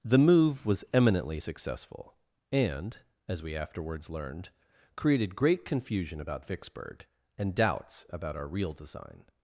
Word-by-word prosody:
The 125 +2 +5
move 155 -2 +7
was 100 -2 +1
eminently 95 -11 +4
successful 75 - -7 0.4
and, 110 - 0 0.3
as 90 -4 -5
we 80 -1 -6
afterwards 80 0 -7
learned, 75 -5 -9 0.4
created 115 -11 +2
great 160 - +3
confusion 105 - -3
about 75 - -8
Vicksburg - - -10 0.3
and 100 -3 -3
doubts - - 0
about - - -7
our 70 - -7
real 95 +1 -3
design. - - -14
95 Hz, 135 wpm, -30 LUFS, 80-130 Hz, 0.4 s, move